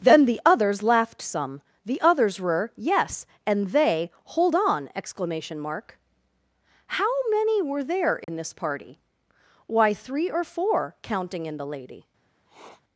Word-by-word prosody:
Then 285 +3 +9
the 240 -3 0
others 210 - +5
laughed 230 +1 +3
some,"'' 140 0 -5 0.2
The 255 +7 -4
others 265 - +4
were'' 180 +5 -1
"Yes, 380 +5 0 0.2
and 205 -1 +1
they,"" 175 - +2
Hold 340 0 +1
on 400 +3 +1
exclamation 165 -4 -6
mark! 150 +7 -8 0.9
How 420 - 0 0.2
many 435 0 +2
were 285 -4 -3
there 345 +3 0
in 165 - -10
this 165 0 -6
party?"" - - -7 0.7
Why, 225 -2 +4
three 280 - -4
or 345 -1 -1
four, 345 +5 -2
counting 180 -5 -5
in 155 -1 -8
the 140 - -8
lady." 140 -3 -12
225 Hz, 140 wpm, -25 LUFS, -, 0.9 s, Then